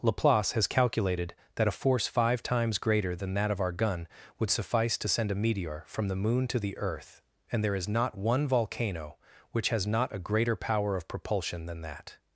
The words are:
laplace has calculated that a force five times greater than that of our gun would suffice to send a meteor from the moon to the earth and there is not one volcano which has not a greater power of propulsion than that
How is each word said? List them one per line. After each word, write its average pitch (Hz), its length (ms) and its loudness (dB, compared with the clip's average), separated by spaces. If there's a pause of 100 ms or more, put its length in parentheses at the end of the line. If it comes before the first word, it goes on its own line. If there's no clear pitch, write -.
laplace 113 500 4
has 107 120 2
calculated 95 680 2 (200)
that 110 120 4
a 104 40 4
force 127 360 0
five 120 340 2
times 117 380 0
greater 101 360 2
than 95 200 -2
that 104 160 0
of 95 80 0
our 92 120 2
gun 90 360 0 (320)
would 107 100 0
suffice 113 480 0
to - 100 -6
send 107 220 0
a 98 60 0
meteor 95 500 -2
from 107 220 -2
the 95 80 0
moon 117 320 0
to 123 120 -2
the 101 200 -2
earth 85 420 -6 (300)
and 107 120 0
there 104 120 2
is 92 120 -2
not 113 300 0
one 120 300 0
volcano 104 680 -2 (340)
which 113 180 0
has 104 160 0
not 113 260 0
a 98 80 -6
greater 113 360 0
power 104 400 -2
of 90 120 -6
propulsion 90 600 -4
than 82 140 -6
that 78 360 -12 (180)